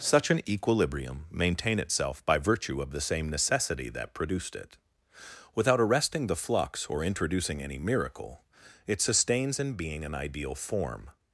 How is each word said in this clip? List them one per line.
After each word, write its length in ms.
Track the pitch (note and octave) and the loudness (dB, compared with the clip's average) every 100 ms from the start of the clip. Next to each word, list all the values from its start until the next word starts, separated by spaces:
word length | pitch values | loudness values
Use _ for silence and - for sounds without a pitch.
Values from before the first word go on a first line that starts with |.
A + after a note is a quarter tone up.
Such 300 | - D3 - | 6 4 4
an 100 | E3 - | 0 0
equilibrium 760 | G2+ - A2+ D2+ C#2 B1 C2+ D2+ | 0 2 4 4 0 -6 -10 -8
maintain 480 | E2 F2+ E2+ A2+ G#2+ | 0 0 2 0 -2
itself 480 | - - C#2 - | 0 0 -2 -2
by 140 | - D#2 | 2 4
virtue 420 | D2 A2 - C#2 | 4 2 0 -4
of 100 | C2+ | -4
the 120 | C#2+ | -4
same 260 | - E2 D#2 | -2 -2 0
necessity 640 | D2+ - C3 - D#2 A#1+ | 0 2 2 0 -4 -6
that 240 | A#1+ A#1 | -8 -10
produced 420 | - D#2+ F#2 - G1+ | -6 -2 -2 -4 -12
it; 220 | G1+ - _ _ _ - - - - | -16 -20 _ _ _ -20 -18 -18 -6
without 240 | - A#2+ B2+ | 0 4 6
arresting 500 | A2 C3 - D#3+ A2+ | 6 4 2 -2 0
the 100 | E2 | -2
flux 480 | - A2+ C#2+ - - | 2 0 0 -6 -4
or 180 | D2 | -2
introducing 580 | E2 F#2+ E2 F#2 F2 D2+ | 0 0 0 0 -2 -4
any 160 | C#2 C2+ | -6 -4
miracle, 640 | E2+ B2 C2 - G#1 - _ _ - - - | 0 0 0 -6 -14 -14 _ _ -20 -14 -4
it 160 | G#2 | 0
sustains 580 | - A2+ - A#2+ C3+ C3+ | 2 4 4 2 2 -2
in 140 | C#3 | -4
being 320 | G#2+ D#2+ D2+ D2 | -4 -6 -6 -6
an 80 | |
ideal 420 | D2 D2 C#2+ C#2 C2+ | -4 -6 -6 -6 -6
form. 540 | - G#2 C#2+ G1+ G1+ _ _ | -4 -2 -2 -6 -14 _ _